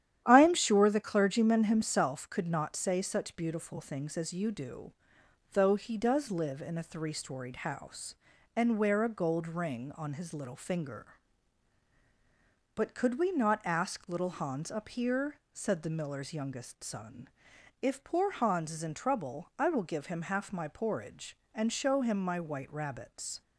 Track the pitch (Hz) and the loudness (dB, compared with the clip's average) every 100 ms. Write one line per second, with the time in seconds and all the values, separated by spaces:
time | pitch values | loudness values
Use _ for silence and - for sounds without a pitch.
0 | _ _ - 254 320 349 - 202 208 208 | _ _ 10 10 10 6 4 6 6 4
1 | - 208 196 233 220 226 214 226 - - | 2 4 4 4 4 4 4 2 2 2
2 | 147 143 - - 170 165 151 - 202 185 | 2 0 -6 -4 0 0 -2 -2 0 0
3 | 190 208 - - 165 160 - 151 - 139 | 0 -4 -4 -6 -4 -4 -8 -12 -8 -6
4 | 147 175 160 175 214 202 127 - - _ | -4 -6 -6 -4 -4 -4 -8 -10 -16 _
5 | _ _ _ _ _ 202 196 202 - 220 | _ _ _ _ _ 4 6 4 0 0
6 | 233 285 277 170 151 135 156 165 165 165 | 2 2 0 -2 -2 -4 -6 -6 -6 -6
7 | 156 151 - 131 127 123 170 - - - | -6 -6 -8 -10 -10 -6 -6 -6 -10 -14
8 | - - _ _ _ - 240 214 208 208 | -14 -16 _ _ _ 0 2 2 4 4
9 | 233 214 170 165 165 165 - 117 135 - | 2 0 0 0 -2 -4 -2 -4 -8 -8
10 | 151 143 170 151 127 135 - 180 135 104 | -6 -6 -8 -8 -10 -12 -4 -2 -2 -10
11 | - - _ _ _ _ _ _ _ _ | -16 -20 _ _ _ _ _ _ _ _
12 | _ _ _ _ _ _ _ - 214 - | _ _ _ _ _ _ _ -4 -4 2
13 | 247 247 359 339 214 214 175 165 180 - | 0 2 2 4 2 2 2 0 0 -6
14 | - 175 180 165 147 135 160 220 - - | -6 -2 -2 -2 -4 -4 -6 -8 -8 -4
15 | 240 254 285 - _ - - 180 160 160 | -2 0 -2 -8 _ -8 -2 -2 -2 -4
16 | 143 139 135 156 139 127 - - - 107 | -4 -6 -8 -6 -6 -8 -12 -14 -12 -10
17 | 110 110 95 _ - - - _ 269 269 | -12 -16 -18 _ -20 -20 -20 _ -2 -2
18 | - 339 403 - 233 180 156 160 165 151 | -2 0 0 2 2 2 -2 -6 -6 -4
19 | 269 269 135 143 - - 311 294 170 156 | 0 0 -2 -10 -12 -2 0 0 -2 -4
20 | - 170 160 196 - 180 156 - 226 147 | -4 -6 -2 -4 -4 -8 -8 -4 -4 -2
21 | 117 - - - _ - 226 - 269 277 | -6 -14 -18 -18 _ -2 -2 0 2 2
22 | 240 202 185 175 160 139 139 147 147 120 | 2 0 0 -2 -4 -8 -6 -6 -6 -6
23 | - - - - _ | -14 -12 -12 -12 _